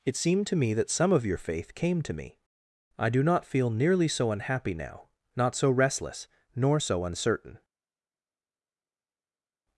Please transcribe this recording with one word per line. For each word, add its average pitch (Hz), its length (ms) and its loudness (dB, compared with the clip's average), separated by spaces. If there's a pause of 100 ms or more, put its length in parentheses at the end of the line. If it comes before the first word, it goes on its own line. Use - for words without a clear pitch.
It 131 120 -4
seemed 190 320 0
to - 80 -2
me 123 180 2
that 110 160 0
some 185 240 2
of 127 120 2
your 90 120 0
faith - 380 -6
came 175 280 0
to - 100 -6
me. 69 260 -12 (580)
I 113 120 0
do 127 120 2
not 165 240 2
feel 127 240 0
nearly 160 380 2
so 123 240 0
unhappy 107 420 -4
now; 76 360 -10 (260)
not 123 180 0
so - 160 2
restless, 131 580 0 (280)
nor 139 240 2
so 90 260 -2
uncertain." 87 560 -2 (2250)